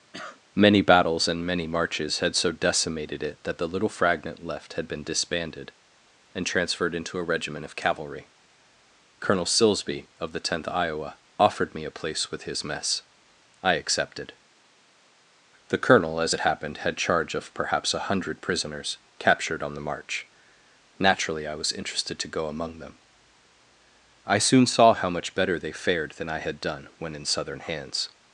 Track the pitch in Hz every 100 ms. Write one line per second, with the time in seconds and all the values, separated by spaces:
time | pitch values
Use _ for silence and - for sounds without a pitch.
0 | _ - - - _ - 104 101 92 90
1 | 85 82 - 85 87 90 80 82 82 -
2 | 78 - 87 - 90 80 90 - 87 80
3 | 76 71 76 - - - 85 92 107 -
4 | 87 85 82 - 82 76 - - 78 76
5 | 73 78 - 85 82 71 67 - _ _
6 | _ _ _ 95 90 95 87 - 87 85
7 | 80 92 85 80 76 76 76 - 87 80
8 | 76 67 - _ _ _ _ _ _ _
9 | _ _ - 98 85 - 110 95 - 71
10 | - _ 82 82 - 85 76 90 85 76
11 | 73 - _ - 104 - 87 82 76 -
12 | 80 76 - 76 - 71 76 71 - -
13 | - _ _ _ _ _ 92 80 - -
14 | 69 - 67 - _ _ _ _ _ _
15 | _ _ _ _ _ _ _ - - 123
16 | 82 80 82 82 82 78 76 76 87 78
17 | - 85 78 76 - - - 76 - 80
18 | - 98 80 78 - 87 76 73 - -
19 | _ _ - 90 - 78 73 71 73 73
20 | - - - _ - _ _ _ _ -
21 | 95 92 - 80 76 76 87 95 - -
22 | - 82 - 85 78 76 82 82 73 -
23 | _ _ _ _ _ _ _ _ _ _
24 | _ _ - 104 - 131 123 - 113 104
25 | 92 87 - - 95 82 78 - - 87
26 | 76 - 82 78 82 73 87 73 71 -
27 | 82 76 73 - 76 67 - 78 65 -
28 | - - _